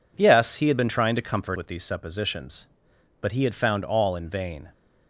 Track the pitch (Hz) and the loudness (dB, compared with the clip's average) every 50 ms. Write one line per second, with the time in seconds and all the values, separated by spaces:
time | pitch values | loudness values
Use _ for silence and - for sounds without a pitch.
0 | _ _ _ - 202 208 127 117 117 - - - 151 151 143 123 123 117 - - | _ _ _ 4 6 8 8 8 6 2 0 2 2 2 2 2 0 0 0 2
1 | 113 110 117 120 101 - - 104 - - 92 90 85 - 87 85 - - 92 87 | 2 2 0 -2 -2 -2 -4 -4 -2 -4 -6 -6 -6 -8 -8 -8 -6 -6 -6 -6
2 | - 85 82 104 104 - - 85 65 64 - - - _ _ _ _ _ _ _ | -6 -8 -6 -4 -4 -4 -4 -6 -10 -10 -14 -14 -14 _ _ _ _ _ _ _
3 | _ _ _ _ - 104 107 131 135 123 104 - 127 113 104 101 - - 104 110 | _ _ _ _ -6 -4 -2 0 -2 -2 0 0 0 0 0 0 -2 0 0 2
4 | 104 98 90 87 85 82 95 95 92 87 80 71 - 90 _ _ _ _ _ _ | 2 2 0 -4 -6 -6 -6 -6 -6 -6 -8 -12 -16 -20 _ _ _ _ _ _
5 | _ | _